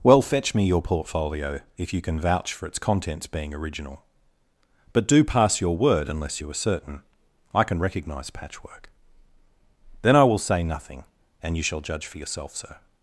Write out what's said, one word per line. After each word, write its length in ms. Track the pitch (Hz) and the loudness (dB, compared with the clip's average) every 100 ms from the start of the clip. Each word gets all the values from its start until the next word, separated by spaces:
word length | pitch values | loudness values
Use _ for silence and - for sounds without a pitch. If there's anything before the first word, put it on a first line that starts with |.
Well, 200 | 123 135 | 10 8
fetch 320 | - 139 - | 6 -2 0
me 100 | 107 | 0
your 160 | 98 87 | 2 2
portfolio, 760 | - 85 - 82 78 76 71 71 - - | 0 -4 -2 -4 -4 -4 -6 -8 -12 -10
if 160 | - | -6
you 80 | 92 | -4
can 180 | 92 82 | -4 -2
vouch 340 | 85 90 - | 0 0 -2
for 120 | - | -10
its 140 | - - | -10 -6
contents 480 | - 98 85 73 - | -2 0 -2 -8 -8
being 260 | 80 73 | -8 -8
original; 500 | 73 78 73 71 71 _ _ _ _ _ _ _ _ _ | -8 -8 -8 -12 -14 _ _ _ _ _ _ _ _ _
but 140 | 120 107 | -2 4
do 160 | 147 | 4
pass 380 | 151 127 107 - | 6 4 4 4
your 160 | 90 85 | 0 2
word 320 | 139 85 71 | 4 2 0
unless 320 | 78 73 - | -6 -6 -8
you 100 | 73 | -8
are 60 | |
certain: 480 | 71 110 92 - 71 _ _ _ _ _ | -4 -2 -2 -6 -14 _ _ _ _ _
I 120 | 98 | 0
can 160 | 113 87 | 0 0
recognise 500 | 95 92 78 69 - | -2 -4 -8 -10 -12
patchwork." 600 | - - - - - - _ _ - _ _ _ _ _ _ - - | -14 -16 -16 -18 -20 -20 _ _ -20 _ _ _ _ _ _ -20 0
"Then 120 | - | 4
I 80 | 143 | 6
will 160 | 131 107 | 6 4
say 240 | - 90 | 2 0
nothing, 400 | 82 76 - 65 - _ _ _ | 0 -4 -8 -16 -18 _ _ _
and 140 | 82 82 | -4 -2
you 80 | |
shall 160 | 80 80 | -2 -4
judge 260 | 76 78 - | -6 -8 -8
for 120 | 78 | -12
yourself, 360 | 71 - 71 | -10 -10 -10
sir." 220 | - - - _ _ | -14 -14 -20 _ _